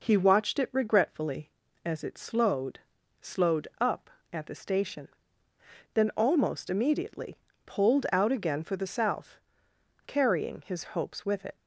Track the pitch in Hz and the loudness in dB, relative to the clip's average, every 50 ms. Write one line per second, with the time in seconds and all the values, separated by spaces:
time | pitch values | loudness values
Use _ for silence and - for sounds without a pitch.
0 | - - 214 196 180 190 185 214 214 - - - 262 - - 262 247 214 220 202 | 4 4 2 6 6 6 6 6 2 0 -2 -2 -2 0 -2 -4 0 4 4 4
1 | 165 - _ - 156 156 135 151 147 _ _ _ _ _ _ _ _ 175 160 - | 4 2 _ -6 -4 -4 -4 -6 -8 _ _ _ _ _ _ _ _ -6 -4 -4
2 | - - - - - - - 226 240 208 151 131 131 135 - - _ _ _ _ | -6 -10 -10 -10 -14 -4 -2 0 2 2 0 0 -4 -6 -10 -12 _ _ _ _
3 | _ _ _ _ - - - - 180 170 165 156 147 - _ _ 247 247 - - | _ _ _ _ -18 -8 0 2 2 4 2 0 -2 -8 _ _ 0 0 0 -4
4 | _ - - _ _ _ - 160 151 - 143 - - - 190 190 202 - - - | _ -20 -20 _ _ _ -10 -10 -8 -8 -12 -14 -4 -2 -2 -2 0 -2 -8 -12
5 | 139 - _ _ _ _ _ _ _ _ _ _ _ - - - - _ _ 226 | -14 -16 _ _ _ _ _ _ _ _ _ _ _ -20 -20 -20 -20 _ _ 0
6 | 220 214 - - 220 262 349 302 214 139 147 - - - 180 196 233 294 302 190 | 0 2 2 0 2 4 4 4 2 0 -2 -6 -6 -4 -2 0 2 2 0 0
7 | 143 - - - - - - _ _ _ _ _ _ - - - 196 214 269 285 | -2 -6 -6 -8 -10 -10 -10 _ _ _ _ _ _ -8 0 2 4 4 4 2
8 | - - - 185 202 226 269 220 - 165 143 151 165 - 196 180 196 190 - - | 0 0 0 2 2 2 0 0 0 -2 -2 -2 -2 -4 -4 -4 -4 -6 -2 0
9 | 226 202 156 - - - - _ _ _ _ _ _ _ _ _ _ _ _ _ | 0 0 0 -4 -8 -18 -20 _ _ _ _ _ _ _ _ _ _ _ _ _
10 | _ - - - 277 240 190 156 139 65 - - - - 185 170 - - - 180 | _ -4 0 2 2 2 2 2 0 -4 -6 -10 -8 -8 -8 -8 -8 -6 -4 -4
11 | 147 - - - - 202 202 196 - - - _ _ | -4 -4 -8 -8 -4 -4 -4 -2 -4 -12 -12 _ _